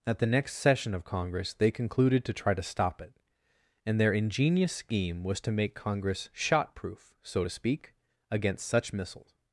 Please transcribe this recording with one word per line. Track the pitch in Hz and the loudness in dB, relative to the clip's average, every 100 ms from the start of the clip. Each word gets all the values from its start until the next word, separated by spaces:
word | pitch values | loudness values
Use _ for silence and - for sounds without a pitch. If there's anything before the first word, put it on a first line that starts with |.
At | - 113 | -4 0
the | |
next | 113 123 135 | 2 2 0
session | - 143 131 113 | 2 4 4 0
of | 92 | -6
Congress | - 92 90 90 - | -4 -4 -2 -4 -6
they | - 107 | 2 2
concluded | - 117 - 131 127 | 2 -2 2 4 4
to | - | 0
try | - - | -2 0
to | 95 | 0
stop | 90 - 92 - | -4 -2 -2 -2
it, | 78 _ _ _ _ _ _ _ | -18 _ _ _ _ _ _ _
and | 110 110 | -2 4
their | 110 | 4
ingenious | 104 107 - 147 180 180 | 4 0 2 4 4 2
scheme | - - 107 90 85 | -2 -2 -2 -2 -4
was | 92 98 | -4 -2
to | - | -2
make | 107 104 | 0 -2
Congress | - 104 101 98 95 - | -2 -4 -2 -2 -4 -8
shot | - - 156 - | -6 0 0 0
proof, | - 98 - _ _ | -8 -12 -12 _ _
so | - 98 | -6 -2
to | 90 | -2
speak, | - 113 151 - _ _ _ _ | -2 -2 -2 -6 _ _ _ _
against | 107 101 92 | -2 -2 -2
such | - 117 - | 0 -2 0
missiles. | 104 90 - - _ _ | -8 -8 -12 -20 _ _